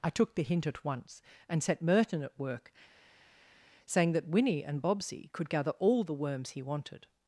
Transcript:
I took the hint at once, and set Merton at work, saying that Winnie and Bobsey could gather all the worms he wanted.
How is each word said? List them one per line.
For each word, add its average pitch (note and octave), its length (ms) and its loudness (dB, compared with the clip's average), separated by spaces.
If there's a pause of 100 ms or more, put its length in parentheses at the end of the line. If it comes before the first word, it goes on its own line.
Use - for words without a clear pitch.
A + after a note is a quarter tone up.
I E3 60 0
took - 240 2
the F3 80 -2
hint D#3+ 240 0
at D3 180 -6
once, - 380 -8 (260)
and D#3+ 160 -2
set E3 200 0
Merton F3 400 2
at - 160 -10
work, C3 340 -6 (1120)
saying E3+ 260 4
that D#3 160 0
Winnie F#3 340 2
and C#3+ 220 -4
Bobsey F#3 500 -2
could E3+ 160 -6
gather D3+ 300 0
all A3+ 260 4
the D#3+ 80 -4
worms C#3 380 -4
he C3+ 120 -10
wanted. C#3+ 440 -8 (220)